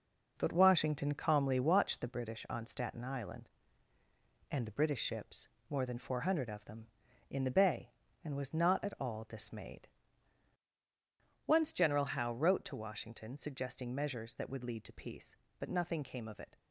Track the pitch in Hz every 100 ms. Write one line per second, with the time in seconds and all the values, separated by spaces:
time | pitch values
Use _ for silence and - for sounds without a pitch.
0 | _ _ _ _ 165 170 190 180 151 147
1 | 147 143 - 151 139 127 135 190 - -
2 | 117 123 120 113 - 117 110 - 120 -
3 | 123 135 92 82 - _ _ _ _ _
4 | _ _ _ _ _ 143 110 104 151 135
5 | - 113 - - - _ _ 143 127 120
6 | - 127 165 180 110 104 - 113 110 _
7 | _ _ _ 139 131 131 190 117 - _
8 | _ _ 156 143 139 160 170 190 202 -
9 | 131 110 113 110 - 107 87 - - _
10 | _ _ _ _ _ _ _ _ _ _
11 | _ _ _ _ - 320 311 - 160 147
12 | 139 147 120 117 160 196 - 127 107 107
13 | - 117 113 135 151 135 127 - 120 131
14 | 147 123 113 - - 131 120 113 - -
15 | 123 80 - - _ _ 143 185 175 160
16 | 139 127 110 107 - - _